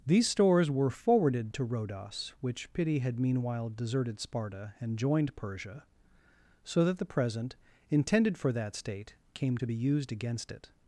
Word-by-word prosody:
These 205 - +6
stores 175 -6 +6
were 135 0 +2
forwarded 130 - +3
to 135 +1 -2
Rhodos, 105 -4 -6
which 125 -2 -6
pity 160 -5 +1
had 125 -2 -2
meanwhile 120 -2 0
deserted 115 0 -3
Sparta 105 -2 -7
and 115 -1 -4
joined 145 +3 +1
Persia, 95 -4 -10 0.8
so 170 - +3
that 180 +1 +1
the 205 - -4
present 125 - -2 0.3
intended 200 +7 +4
for 140 - +1
that 110 -6 -4
state 105 +1 -9 0.2
came 130 -3 -1
to 125 - -3
be 115 -1 -3
used 135 +2 0
against 115 +1 -5
it. - - -15
125 Hz, 160 wpm, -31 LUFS, 115-145 Hz, 0.8 s, These